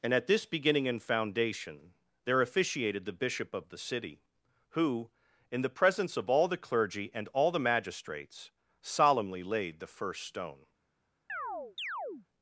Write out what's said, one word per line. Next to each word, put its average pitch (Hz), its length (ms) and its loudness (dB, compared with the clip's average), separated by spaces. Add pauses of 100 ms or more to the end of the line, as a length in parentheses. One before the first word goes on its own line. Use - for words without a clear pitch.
And 120 100 2
at 127 140 2
this 214 180 4
beginning 147 420 2
and 120 140 -2
foundation 104 920 -2 (320)
there 131 160 4
officiated 117 640 0
the 101 80 -6
Bishop 113 400 -4
of 92 160 -8
the 85 80 -14
city, 82 440 -6 (480)
who, 131 400 0 (420)
in 123 100 -2
the 131 80 0
presence 190 460 2
of 113 140 -2
all 151 180 6
the 180 100 -2
clergy 104 560 0
and 104 160 -6
all 143 200 2
the 165 100 0
magistrates, 92 880 -2 (320)
solemnly 107 600 2
laid 92 360 -4
the 90 80 -10
first - 360 -8
stone. 76 440 -10 (1700)